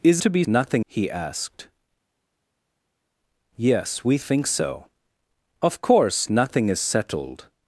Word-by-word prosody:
"Is 170 +1 +6
to 225 - +3
be 180 -2 +1
nothing?" 120 -1 +1
he 100 -4 -4
asked. 85 -2 -7 1.9
"Yes; 125 +2 0
we 130 +4 +3
think 140 0 -1
so. - - -2 0.7
Of - - 0
course - - +3
nothing 120 0 +1
is 95 -5 0
settled." 65 -1 -3
120 Hz, 115 wpm, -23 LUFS, 105-140 Hz, 1.9 s, Is